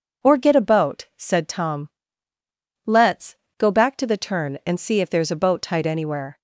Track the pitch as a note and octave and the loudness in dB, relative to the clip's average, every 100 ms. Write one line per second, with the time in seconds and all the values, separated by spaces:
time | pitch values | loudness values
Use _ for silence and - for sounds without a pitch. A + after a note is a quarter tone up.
0 | _ _ C4 C#4+ D4 C#4+ G3+ G#3+ D3 - | _ _ 2 4 4 4 4 2 2 -4
1 | - _ - F3+ D#3 - E3 D3 D3+ _ | -20 _ -2 -2 -2 -6 -6 -6 -10 _
2 | _ _ _ _ _ _ _ _ - A3 | _ _ _ _ _ _ _ _ 0 2
3 | A3+ - - - _ _ G#3+ G3 B3 - | 2 0 -12 -14 _ _ 0 4 2 0
4 | A#3+ G#3 - F#3+ C#3+ C#3 - F3 - G#3+ | -4 -4 -4 -6 -4 -6 -4 -4 -2 -2
5 | F3+ E3+ D#3+ D#3 F#3 F3 - E3+ D#3 D#3+ | 0 -2 -2 0 0 -2 -2 -4 -2 -4
6 | D#3 D3 C3+ - | -6 -8 -10 -14